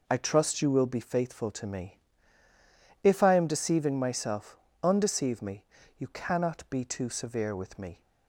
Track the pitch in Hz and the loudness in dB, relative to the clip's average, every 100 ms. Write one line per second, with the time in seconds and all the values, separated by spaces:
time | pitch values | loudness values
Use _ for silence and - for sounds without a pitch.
0 | _ 127 - 156 151 - 147 135 127 123 | _ -2 2 2 2 0 2 4 2 -2
1 | - 123 123 - 110 - 104 98 90 _ | -2 -2 -2 -6 -8 -6 -8 -8 -10 _
2 | _ _ _ _ _ _ _ _ _ _ | _ _ _ _ _ _ _ _ _ _
3 | 196 190 190 185 160 151 - 165 147 135 | 4 6 6 6 4 -2 0 2 2 0
4 | 127 120 120 104 - - _ _ 170 202 | -2 -4 -4 -6 -6 -20 _ _ 0 2
5 | 202 - 131 117 101 98 _ - - _ | 2 0 -2 -2 -8 -10 _ -20 -20 _
6 | 135 - - 175 170 156 - 135 123 - | -12 -10 -4 -2 -2 -4 -6 -6 -6 -6
7 | 123 - 123 117 107 95 92 - 92 82 | -6 -4 -6 -4 -2 -4 -8 -10 -12 -12
8 | _ _ | _ _